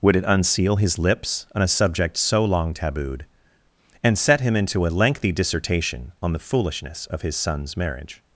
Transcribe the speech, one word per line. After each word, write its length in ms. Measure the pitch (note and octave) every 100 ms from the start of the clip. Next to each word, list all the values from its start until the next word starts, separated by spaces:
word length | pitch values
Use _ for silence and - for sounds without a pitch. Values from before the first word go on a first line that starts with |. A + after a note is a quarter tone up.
Would 140 | G2
it 80 | F#2
unseal 520 | F#2 G2 F2+ - F#2 G2+
his 200 | G2+ E2
lips 480 | F2 A2 - - -
on 80 | G#2
a 60 | F#2
subject 500 | - G2 E2 E2 -
so 260 | - A2
long 300 | A2 F2 E2
tabooed, 520 | E2 D#2 D2 C2+ C2+ - _ _ _ _ _ _ _
and 140 | A#2 G#2
set 240 | - C#3+
him 140 | B2+
into 320 | A2 G2 G2 E2+
a 60 |
lengthy 380 | E2+ A#2 C#3 G2+
dissertation 840 | F2 F2+ E2+ - F2 - A#1+ B1+ -
on 100 | F2
the 60 | E2
foolishness 680 | - C3 F2 - C2+ - -
of 100 | D#2+
his 140 | E2
son's 420 | D2+ - D2 C#2+ -
marriage? 460 | F2 B1+ - - _